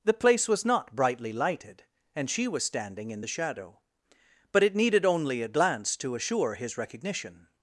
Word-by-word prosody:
The 220 +1 +5
place 240 +1 +5
was 210 -1 +1
not 240 0 +1
brightly 125 -4 0
lighted, 115 - -4 0.3
and 140 -4 -4
she 240 - 0
was - - -2
standing 105 +2 -5
in 105 -1 -9
the 110 - -9
shadow; 160 +3 -6 0.7
but 200 0 +6
it 205 0 +4
needed 215 -2 +4
only 150 -10 +1
a 115 - -5
glance 105 -1 +2
to 130 -3 -5
assure 230 - -1
his 120 -2 -8
recognition. 90 - -7
150 Hz, 180 wpm, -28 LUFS, -, 0.7 s, but